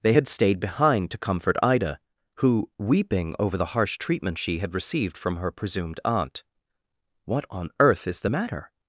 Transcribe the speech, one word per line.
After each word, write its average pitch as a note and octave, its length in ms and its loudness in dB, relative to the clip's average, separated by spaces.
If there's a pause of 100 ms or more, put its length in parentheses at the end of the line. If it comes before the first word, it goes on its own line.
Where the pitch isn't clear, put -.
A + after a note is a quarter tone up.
They A2 120 4
had C#3 160 4
stayed G2 320 2
behind G#2+ 520 2
to - 80 -8
comfort F2+ 440 0
Ida, A2 380 0 (360)
who B2 420 2
weeping G2+ 640 0
over G2 180 0
the F2 160 -2
harsh A2 240 0
treatment F#2+ 400 -4
she E2+ 220 -2
had F#2 140 -4
received F#2+ 440 -2
from F2+ 200 -4
her F2 140 -4
presumed F2 520 -6
aunt. G#2 400 -2 (800)
"What B2 260 -2
on F2+ 200 -6 (100)
earth C#3 260 4
is F2+ 140 -4
the - 100 -2
matter?" D3+ 440 -4 (180)